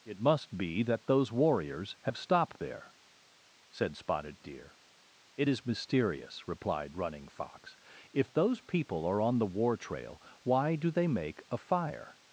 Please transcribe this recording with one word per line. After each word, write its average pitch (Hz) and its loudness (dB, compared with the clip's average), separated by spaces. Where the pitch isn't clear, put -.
"It 104 -10
must 139 2
be 90 0
that 113 0
those 135 4
warriors 135 0
have - -4
stopped - 0
there," - -10
said 82 -2
Spotted 76 -4
Deer. 67 -16
"It 143 2
is 127 0
mysterious," 107 -2
replied 80 -4
Running 78 -6
Fox. - -12
"If 139 2
those 220 2
people 92 -2
are 98 2
on 120 4
the 101 2
war 113 2
trail 64 -8
why 139 4
do 160 0
they 175 2
make 82 -2
a 120 -2
fire?" 151 -4